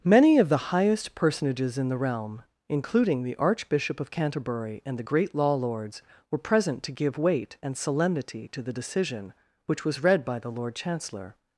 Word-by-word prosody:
Many 260 - +9
of 210 -10 +6
the 145 0 +1
highest 210 +4 +2
personages 135 -5 0
in 130 -2 0
the 130 - -1
realm, 115 -4 -4 0.3
including 155 - +1
the 125 -1 -5
Archbishop 155 -4 0
of 145 - -6
Canterbury 125 -9 -4
and 135 -3 -6
the 120 - -7
great 155 - 0
law 145 -1 +3
lords, 115 -4 -5 0.3
were 150 - -1
present 210 - +1
to 145 - -5
give 145 +1 -2
weight 175 +3 0
and 135 -3 -6
solemnity 145 -7 -1
to 130 - -9
the 125 - -6
decision, 125 - -4 0.3
which 155 -1 -2
was 145 -3 -2
read 185 +3 +5
by 125 -2 -4
the 120 +1 -9
Lord 120 -1 -6
Chancellor. 115 - -6
145 Hz, 180 wpm, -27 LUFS, 125-170 Hz, 0.3 s, Many